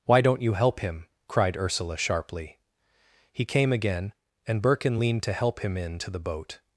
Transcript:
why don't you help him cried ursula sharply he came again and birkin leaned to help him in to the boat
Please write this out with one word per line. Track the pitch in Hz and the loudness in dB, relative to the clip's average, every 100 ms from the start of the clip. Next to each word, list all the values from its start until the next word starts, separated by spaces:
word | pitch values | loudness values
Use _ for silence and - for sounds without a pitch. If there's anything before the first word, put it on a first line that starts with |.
why | - 123 | 6 6
don't | 127 127 | 6 2
you | 120 | 0
help | 95 127 - | 2 2 2
him | 95 80 - _ - | -6 -6 -14 _ -2
cried | - 95 87 | 2 2 0
ursula | 92 - 85 82 | -2 -2 -4 -4
sharply | - 87 - 85 76 _ _ _ _ _ _ _ _ | -2 -2 -4 -10 -12 _ _ _ _ _ _ _ _
he | - | -6
came | 120 143 135 | 0 2 2
again | 123 104 87 101 _ _ _ - | 2 0 -2 -4 _ _ _ -4
and | 110 | 0
birkin | 120 139 135 113 | 2 2 0 0
leaned | 117 117 | 0 0
to | - | -2
help | 92 120 - | 0 -2 -2
him | 104 92 | -4 -4
in | 85 85 | -6 -6
to | - | -8
the | 92 | -6
boat | 85 80 80 - _ | -6 -8 -10 -18 _